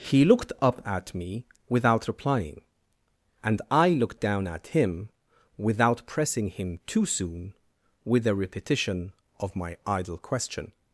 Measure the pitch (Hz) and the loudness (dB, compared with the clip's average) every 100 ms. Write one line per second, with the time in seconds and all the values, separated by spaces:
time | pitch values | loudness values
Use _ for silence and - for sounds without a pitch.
0 | - 135 151 247 - - 131 - - 95 | 4 4 6 6 2 0 0 0 -6 -6
1 | - 92 87 110 - _ _ 123 117 113 | -6 -10 -8 -8 -10 _ _ 2 4 2
2 | - - 139 135 78 71 _ _ _ _ | 0 -4 -2 -2 -2 -12 _ _ _ _
3 | _ _ _ _ 110 107 - 139 180 156 | _ _ _ _ -2 -2 2 4 4 4
4 | 113 - 107 101 92 80 - 160 107 85 | 0 0 0 0 -2 -8 -2 2 2 -2
5 | 110 _ _ _ _ - 104 107 117 117 | -10 _ _ _ _ -4 -2 2 2 2
6 | - - 151 - 101 - 92 87 - 220 | -4 -4 -2 -2 -4 -4 -8 -8 -4 0
7 | 202 - 92 85 92 - _ _ _ _ | 0 -2 -4 -6 -12 -16 _ _ _ _
8 | - 120 113 98 92 - - 143 - 92 | 0 2 2 0 -2 -6 -2 -2 0 -4
9 | 90 _ _ _ 98 92 85 85 - 98 | -6 _ _ _ -6 -6 -8 -8 -4 -4
10 | 87 85 - 127 - - 78 _ _ | -4 -10 -6 -6 -4 -8 -12 _ _